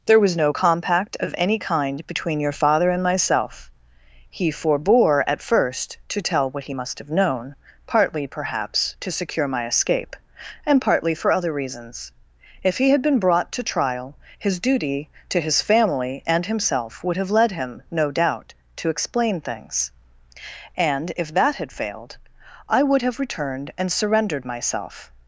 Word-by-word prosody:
"There 220 0 +9
was 195 -4 +3
no 150 -3 +3
compact 175 +4 +2
of - - -3
any 205 +5 +2
kind 145 -4 -2
between 160 -4 -3
your 145 -1 -1
father 155 +4 +3
and 180 0 0
myself. 180 - +1 0.6
He 175 - -1
forbore 150 - +4
at 145 - -1
first 130 - 0
to 205 - -3
tell 140 -6 +1
what 140 +1 -7
he 140 - -8
must 130 -1 -6
have 145 - -14
known, 145 -7 0 0.3
partly, 155 -10 +2
perhaps, - - -2
to - - -5
secure 150 -3 -2
my 125 -3 -2
escape, - - +1 0.5
and 280 -3 +5
partly 165 0 +2
for 155 - +1
other 175 -3 +1
reasons. 120 - -7 0.5
If 185 -1 +1
he 270 +1 +4
had 285 -1 +5
been 290 0 +3
brought 180 -5 +2
to 245 - -3
trial, 130 - -2 0.2
his 195 -4 -1
duty 155 - -1 0.2
to 180 - +1
his 155 -2 +3
family 140 - +2
and 165 +1 +2
himself 180 - -2
would 175 -1 -1
have 195 0 -2
led 220 +1 +4
him, 130 -8 -6
no 155 -3 0
doubt, 165 +4 -1 0.3
to 165 - -1
explain 205 +3 -1
things. 110 - -3 0.8
And 160 -1 0
if 165 -3 -4
that 290 +1 +4
had - - -7
failed, - - -8 0.5
I 265 - +4
would 275 -2 +3
have 250 +1 -2
returned 145 - -5
and 185 -1 -1
surrendered 210 - +1
myself. 120 -1 -5
165 Hz, 165 wpm, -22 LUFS, 140-205 Hz, 0.8 s, There